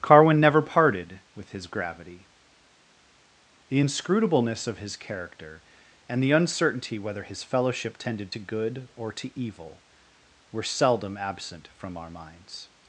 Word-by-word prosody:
Carwin 155 +1 +9
never 150 0 +7
parted 95 - +2 0.2
with 105 - -17
his 95 -3 -11
gravity. 90 -1 -9 1.4
The 135 +1 +1
inscrutableness 140 - +1
of 115 -5 -5
his 105 -1 -9
character, 80 0 -12 0.4
and 125 +2 -2
the 135 +2 +3
uncertainty 155 -8 +1
whether 105 -1 -8
his 95 -2 -11
fellowship 125 -3 -2
tended 105 -6 -7
to 115 - -8
good 110 +5 -6
or 110 -2 -8
to 130 +5 -9
evil, 100 -10 -10 0.7
were - - -7
seldom 105 -5 +1
absent 100 -1 -9
from 95 -2 -12
our 85 0 -13
minds. 85 +2 -16
110 Hz, 135 wpm, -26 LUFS, 95-130 Hz, 1.4 s, Carwin